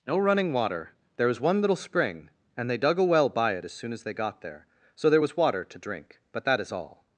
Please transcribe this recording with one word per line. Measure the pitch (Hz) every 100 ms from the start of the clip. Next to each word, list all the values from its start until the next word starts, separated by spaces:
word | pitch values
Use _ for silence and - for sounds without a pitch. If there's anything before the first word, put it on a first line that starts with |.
| -
"No | 175
running | 202 196 185
water. | 127 107 87 78 _ _ -
There | 120
was | 117
one | 143 202
little | 202
spring, | 190 - 180 127 82 - _ _ -
and | 120
they | 120
dug | 139 175
a |
well | 185 160 131
by | 113 113
it | 92
as | 85
soon | - 117
as | 113
they | 110
got | 104 110 -
there; | 85 76 _ _ _
so | - 156
there | 156
was | 147 -
water | 156 98
to | 85 90
drink, | 101 90 - _ _
but | 117
that | - 131
is | -
all. | 98 73 - _